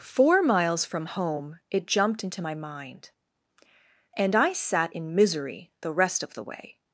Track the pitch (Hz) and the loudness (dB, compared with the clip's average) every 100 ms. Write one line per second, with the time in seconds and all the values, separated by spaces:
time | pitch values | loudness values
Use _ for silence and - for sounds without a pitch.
0 | - - 277 370 320 196 170 165 - 170 | -4 4 6 6 6 4 2 0 -2 -6
1 | 160 - 175 151 143 165 _ 196 185 202 | -6 -4 -4 -4 -8 -14 _ -4 0 0
2 | 208 220 185 - 165 156 151 143 135 127 | 2 0 -8 -6 -6 -6 -10 -10 -14 -16
3 | - _ _ _ _ _ _ _ _ _ | -20 _ _ _ _ _ _ _ _ _
4 | _ - 196 214 320 370 - 175 165 - | _ -2 2 4 2 0 -2 0 -2 -4
5 | 160 170 208 160 135 185 175 _ 165 156 | -2 4 4 2 -6 -10 -18 _ -6 0
6 | 185 - - - 107 - - _ _ | 0 0 -8 -10 -12 -12 -16 _ _